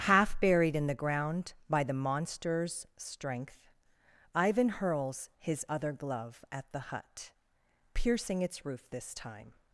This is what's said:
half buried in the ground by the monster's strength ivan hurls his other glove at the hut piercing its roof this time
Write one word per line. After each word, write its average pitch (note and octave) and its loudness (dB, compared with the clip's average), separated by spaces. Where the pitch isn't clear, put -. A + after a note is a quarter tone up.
half G3+ 6
buried E3+ 6
in D3 2
the C#3+ 0
ground D3 -2
by D3+ 4
the C3+ -2
monster's D#3+ -2
strength - -8
ivan G#3+ 4
hurls D3+ -2
his D#3+ -2
other D3+ -2
glove B2 -6
at C3+ -10
the C#3+ -6
hut - -12
piercing A3+ 2
its - -4
roof C3+ -8
this - -10
time A2+ -14